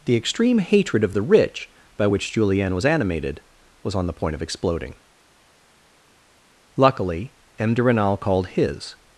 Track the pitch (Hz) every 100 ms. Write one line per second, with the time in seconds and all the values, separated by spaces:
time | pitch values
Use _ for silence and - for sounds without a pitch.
0 | - 117 - - 240 233 175 208 - 110
1 | 104 101 117 202 104 - - _ - -
2 | 104 98 - - 104 98 95 92 139 160
3 | 101 82 71 78 _ _ _ _ 110 95
4 | 87 82 90 76 80 - 95 85 65 80
5 | _ _ _ _ _ _ _ _ _ _
6 | _ _ _ _ _ _ _ - 131 -
7 | 95 85 131 _ _ - 110 117 123 117
8 | 101 98 - 95 92 - 110 69 - -
9 | _